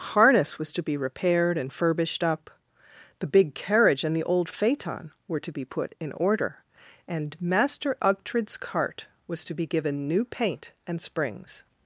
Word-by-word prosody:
Harness 220 - +6
was 155 -1 -5
to 175 - -2
be 150 -2 -2
repaired 170 +6 +1
and 135 -3 -4
furbished 165 +1 0
up, 160 -2 -1 0.7
the - - -3
big 175 -2 +5
carriage 205 - +4
and 160 0 0
the 160 - 0
old 180 0 +1
phaeton 210 - -2 0.2
were 160 -3 -2
to 170 - -8
be 140 -3 -6
put 130 - -5
in 155 -4 -6
order, 200 +6 0 0.5
and 150 -4 -5
Master 255 +10 +1
Ughtred's 195 +3 0
cart - - -3 0.2
was 165 -2 -6
to 170 - -4
be 170 0 -3
given 150 -4 -2
new 185 +10 +2
paint 235 -5 -4 0.2
and 170 -1 -4
springs. 145 - -6
170 Hz, 165 wpm, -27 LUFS, 155-195 Hz, 0.7 s, Harness